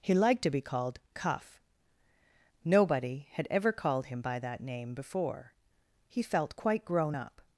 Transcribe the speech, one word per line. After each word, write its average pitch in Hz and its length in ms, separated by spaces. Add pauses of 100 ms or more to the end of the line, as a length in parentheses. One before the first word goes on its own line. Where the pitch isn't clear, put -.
He 190 120
liked 233 260
to 170 80
be 139 120
called 127 360 (160)
"Cuff." - 480 (1040)
Nobody 143 680
had 151 180
ever 190 200
called 131 360
him 123 120
by 123 200
that 123 200
name 123 360
before. 139 580 (540)
He 240 160
felt 156 320
quite 220 280
grown 156 320
up. 127 280 (160)